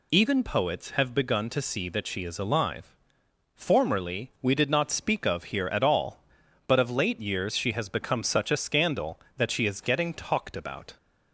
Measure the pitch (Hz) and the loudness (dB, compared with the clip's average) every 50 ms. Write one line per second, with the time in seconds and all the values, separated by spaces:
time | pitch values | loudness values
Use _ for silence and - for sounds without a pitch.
0 | _ _ - 185 214 - 277 262 240 - - 120 92 87 85 - - - - - | _ _ 4 4 4 6 2 0 0 2 0 0 2 2 -2 -4 -6 -4 0 0
1 | 139 127 120 139 127 - 123 104 107 117 - 147 - - - 101 90 90 85 107 | 0 2 0 -2 2 2 2 0 0 -2 -4 -4 -4 -4 -4 -4 -4 -2 -2 -4
2 | - - - 98 90 85 85 - 98 101 135 160 139 90 64 58 - - _ _ | -4 -4 -6 -6 -6 -6 -4 -4 -2 0 0 0 0 0 -4 -8 -14 -18 _ _
3 | _ _ _ _ _ _ _ _ _ _ _ _ - - 185 254 277 185 113 95 | _ _ _ _ _ _ _ _ _ _ _ _ 2 4 4 4 4 4 0 0
4 | 90 87 90 98 123 - _ _ - 127 135 135 151 139 151 147 147 - - - | 0 -2 -4 -6 -8 -10 _ _ 0 2 2 2 2 2 4 2 2 0 -2 -4
5 | - - 220 - - 104 87 85 - - - 101 92 - - 104 123 143 147 101 | 0 -2 -2 0 2 0 0 0 -2 -4 -2 -2 -2 0 0 2 4 4 4 2
6 | 67 - - _ _ _ _ _ _ _ _ _ _ - 131 127 127 117 123 127 | 0 -4 -10 _ _ _ _ _ _ _ _ _ _ 2 4 4 4 2 0 0
7 | 160 233 240 - 107 101 98 92 92 107 - - - 127 104 117 107 92 - 110 | 0 0 -2 -4 -4 -2 -2 0 -2 -2 -2 -2 -2 -2 -2 -2 -6 -4 -6 -6
8 | - - 139 117 107 - - - 104 - 147 - - - - 147 165 175 143 - | -2 0 -2 -2 0 0 0 0 2 2 -2 -2 -2 0 0 2 2 2 0 -2
9 | 76 78 87 _ - - _ - 117 110 - - 117 104 101 - - - 123 151 | -6 -8 -8 _ -20 -20 _ -2 -2 -2 0 0 0 0 -2 -2 0 0 0 0
10 | 170 170 165 - - - 156 131 - - - 82 76 69 67 71 - - - _ | 0 -4 -6 -10 -4 -2 -2 -2 -2 -6 -10 -10 -8 -8 -10 -10 -14 -18 -20 _
11 | _ _ _ _ _ _ | _ _ _ _ _ _